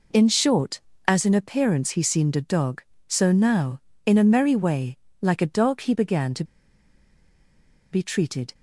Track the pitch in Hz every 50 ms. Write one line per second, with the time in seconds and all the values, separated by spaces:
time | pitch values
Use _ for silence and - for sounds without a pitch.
0 | _ _ - 220 220 226 - - - 294 254 160 135 - - - _ - - -
1 | _ - 190 180 - 202 196 202 196 - - 277 277 233 170 135 135 - - 170
2 | 160 - - 165 151 151 143 147 139 _ 190 170 143 127 127 - _ _ - -
3 | _ _ - - 190 180 185 190 220 233 233 185 143 131 127 135 _ - - -
4 | _ 220 208 214 208 208 220 247 277 285 277 214 180 175 151 135 131 123 131 _
5 | _ - - _ - 185 175 - 175 151 _ 214 226 262 269 - - 254 247 -
6 | 214 - 190 151 135 131 131 - 160 _ _ _ _ _ _ _ _ _ _ _
7 | _ _ _ _ _ _ _ _ _ _ _ _ _ _ _ _ _ _ - 185
8 | 180 - - 208 165 - - 135 123 - _ _